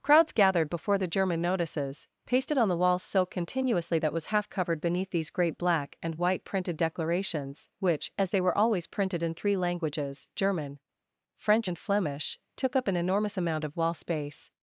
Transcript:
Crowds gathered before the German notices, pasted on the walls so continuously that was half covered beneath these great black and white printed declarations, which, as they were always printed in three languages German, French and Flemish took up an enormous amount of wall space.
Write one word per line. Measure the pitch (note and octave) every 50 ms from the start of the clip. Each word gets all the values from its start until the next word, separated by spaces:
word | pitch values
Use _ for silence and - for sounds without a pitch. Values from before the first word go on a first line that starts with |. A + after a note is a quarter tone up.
Crowds | - - D4 D#4+ E4 -
gathered | - - G3 F#3+ F#3 F3 D#3+
before | D3+ F3 E3 - - G3+
the | F#3+ F#3+
German | E3+ - F#3+ F#3+ F#3+ E3+ E3
notices, | E3+ F3 F#3 F3 E3+ D#3+ - D#3+ C#3 C3+ D3 - - _ _ _ _
pasted | - B3 C4 C4 - D4+
on | C#4 A3+ G3
the | F3+
walls | E3+ F3+ F3+ F3+ F3+ -
so | - - F#3+ F#3
continuously | - - F3+ F3 - - C4 C4+ C4 A3 F3 E3 - E3+ D#3+
that | D#3 D#3 E3
was | E3+ D#3
half | - G#3+ G#3 G#3 _
covered | - G3+ F3+ - E3 D#3
beneath | - E3+ F3 F3+ F#3+ _
these | - E3 D#3+ -
great | _ - F3 E3 - -
black | E3+ F3+ E3+ D3+ C#3+ - - _
and | - E3+ D#3+
white | D3+ F3 F3+ F#3+ - _
printed | - - F#3+ F3+ F#3 E3
declarations, | D#3 E3 D#3+ _ - D#3+ D#3+ E3+ F#3 G3 - - D3+ C#3 C#3 C#3 - - _ _ _
which, | G3 F3+ D#3+ C#3+ - - _ -
as | G3 F#3
they | - F#3+
were | F3+ F#3 -
always | - G#3 A#3 A3 F3 -
printed | - - - G3 F#3+ - D#3+
in | E3+ E3 E3
three | - - G3+ G3+ F#3
languages | F3+ F3 F3 E3+ D#3+ D3+ - D#3+ C#3+ C#3 C3+ - - _ _
German, | - G3 G3 G3 E3 D3 C#3 C#3+ C#3+ _ _ _ _ _ _ _ _ _ _ _
French | _ - - G#3 A#3 A3
and | F#3+ F3 -
Flemish | - - G3 G#3 F#3 D3 C#3 D3 - - - _ _ _ _
took | - - B3+ -
up | C4+ B3+
an | G3+ F3+
enormous | F3 F3 F3+ F#3+ G#3 G#3+ G#3 -
amount | G3 F3 E3+ D#3+ D#3 D3+
of | D3 -
wall | E3+ E3 E3 E3+
space. | - - - E3 D#3 D3 D3 - - - - _ _ _